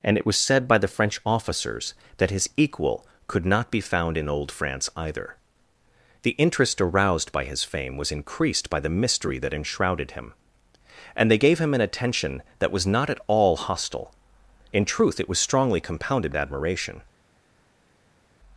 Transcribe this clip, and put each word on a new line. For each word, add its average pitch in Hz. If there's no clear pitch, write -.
And 107
it -
was 107
said 135
by 120
the 98
French -
officers 98
that -
his 98
equal 78
could 87
not 104
be 107
found 85
in 76
old 71
France 69
either. 80
The 123
interest -
aroused 92
by 69
his 69
fame 67
was 71
increased -
by 78
the 78
mystery 85
that 67
enshrouded 76
him, 58
and 110
they 110
gave 147
him 156
an 127
attention 98
that -
was 92
not 120
at 139
all 104
hostile. -
In 101
truth, -
it 95
was -
strongly 127
compounded 82
admiration. 73